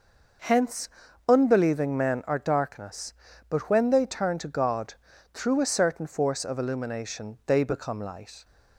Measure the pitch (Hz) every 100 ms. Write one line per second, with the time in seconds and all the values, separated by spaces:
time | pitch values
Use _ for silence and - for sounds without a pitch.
0 | _ _ _ _ - 240 247 - - -
1 | - _ - 254 262 220 165 151 143 135
2 | 135 123 - 143 156 147 139 - 101 -
3 | - _ - - _ 156 - 214 240 262
4 | 254 - 190 170 151 143 127 113 110 -
5 | _ _ _ - 233 269 269 - 170 165
6 | 160 - 139 135 - 131 127 131 120 117
7 | 113 - 107 110 - 139 131 135 - 107
8 | 101 90 - - _ _ _